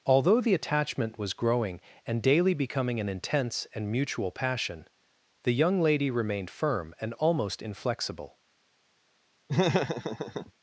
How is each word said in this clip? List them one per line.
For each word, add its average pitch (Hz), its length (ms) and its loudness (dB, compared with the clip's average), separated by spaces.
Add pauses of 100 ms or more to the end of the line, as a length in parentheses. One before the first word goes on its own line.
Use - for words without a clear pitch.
Although 143 360 6
the 214 140 4
attachment 143 640 -2
was 101 140 -4
growing 117 460 0 (280)
and 117 160 -2
daily 170 320 4
becoming 123 440 -2
an 101 80 -2
intense 117 680 -2
and 107 160 -4
mutual 117 400 -2
passion, 110 560 -6 (560)
the 123 100 2
young 170 260 2
lady 151 300 2
remained 104 400 -2
firm 95 540 -2
and 113 120 -6
almost 147 480 0
inflexible. 101 760 -6 (2250)